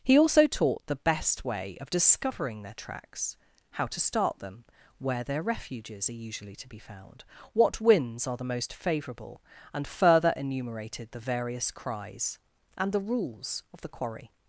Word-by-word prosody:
He 265 Hz, +1 st, +7 dB
also 305 Hz, 0 st, +8 dB
taught -, -, 0 dB
the 145 Hz, -, -1 dB
best 155 Hz, +2 st, +1 dB
way 100 Hz, -6 st, -5 dB
of 140 Hz, +1 st, -12 dB
discovering 170 Hz, -, +4 dB
their 100 Hz, +1 st, -12 dB
tracks, 110 Hz, -, -7 dB, 0.4 s
how -, -, -2 dB
to -, -, -7 dB
start -, -, +1 dB
them, 100 Hz, +4 st, -12 dB, 0.3 s
where 130 Hz, -2 st, -3 dB
their 140 Hz, +5 st, -3 dB
refuges 115 Hz, -, -4 dB
are 115 Hz, -1 st, -10 dB
usually 105 Hz, -2 st, -9 dB
to 130 Hz, -, -13 dB
be 110 Hz, -4 st, -16 dB
found, 110 Hz, +3 st, -18 dB, 0.3 s
what 230 Hz, 0 st, +4 dB
winds 140 Hz, -, +4 dB
are 125 Hz, -1 st, -4 dB
the 125 Hz, -, -8 dB
most 125 Hz, -1 st, -4 dB
favourable, 150 Hz, -8 st, -5 dB, 0.3 s
and 145 Hz, 0 st, -4 dB
further 170 Hz, -1 st, +6 dB
enumerated 120 Hz, -4 st, -7 dB
the 120 Hz, -, -10 dB
various 120 Hz, 0 st, -2 dB
cries, -, -, -5 dB, 0.4 s
and 190 Hz, +1 st, -1 dB
the 205 Hz, -, +1 dB
rules 195 Hz, -, -4 dB
of -, -, -19 dB
the -, -, -8 dB
quarry. -, -, -8 dB
125 Hz, 165 wpm, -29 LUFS, 115-165 Hz, 0.4 s, also